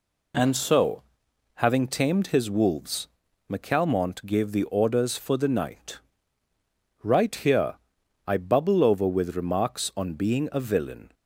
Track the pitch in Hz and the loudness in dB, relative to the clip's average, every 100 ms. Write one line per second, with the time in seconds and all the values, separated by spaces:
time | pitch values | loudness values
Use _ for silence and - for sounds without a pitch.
0 | _ _ _ 135 127 131 - 151 80 - | _ _ _ 0 0 0 2 2 2 -2
1 | _ _ _ _ _ - 120 131 127 - | _ _ _ _ _ -2 2 2 -2 0
2 | 139 190 196 143 113 101 107 76 65 - | 0 0 0 0 0 2 2 2 -6 -10
3 | - _ _ _ _ 98 - 143 170 104 | -10 _ _ _ _ -10 -2 0 2 0
4 | 90 92 98 104 107 104 - 101 113 123 | 0 -6 -2 -2 0 -2 0 0 2 2
5 | 123 - - 135 139 117 73 55 - - | -2 -6 -4 -2 0 0 -4 -10 -18 -18
6 | _ _ _ _ _ _ _ _ _ _ | _ _ _ _ _ _ _ _ _ _
7 | 104 139 220 - 143 127 73 - _ _ | 2 2 2 0 2 2 0 -6 _ _
8 | _ _ - 98 90 123 165 196 123 98 | _ _ -4 -4 2 0 2 4 4 4
9 | 95 92 87 87 87 90 117 - - - | 2 0 -2 -4 -2 0 -2 -4 -8 -4
10 | 92 76 101 123 147 139 123 98 69 60 | -6 -2 -2 0 -2 -4 -2 -2 -2 -12
11 | 50 _ | -18 _